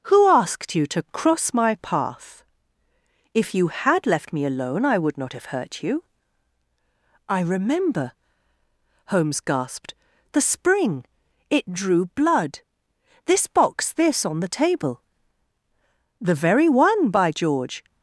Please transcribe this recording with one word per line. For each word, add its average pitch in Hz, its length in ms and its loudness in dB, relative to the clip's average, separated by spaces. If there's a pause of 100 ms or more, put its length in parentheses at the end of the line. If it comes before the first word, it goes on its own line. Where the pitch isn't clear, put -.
Who 403 240 6
asked 269 480 2
you 151 120 2
to - 160 -4
cross - 500 -2
my 226 220 2
path? - 680 -6 (880)
If 220 220 -2
you 180 140 2
had - 360 0
left 170 280 -2
me 143 120 -2
alone 131 400 -2
I 269 120 2
would 156 200 -2
not 131 160 -8
have 123 120 -14
hurt - 380 -8
you." 254 200 -4 (1300)
"I 190 120 0
remember," 190 720 -2 (920)
Holmes 156 320 0
gasped. - 540 -4 (400)
"The 294 80 2
spring! 294 640 0 (460)
It 269 220 0
drew 185 340 0
blood. 277 540 -2 (640)
This 381 220 0
box - 460 0
this 320 320 0
on 156 160 -4
the 185 80 -4
table." 285 540 -2 (1160)
"The 180 140 0
very 190 340 2
one, 311 420 2
by 180 200 2
George! 143 540 -4 (180)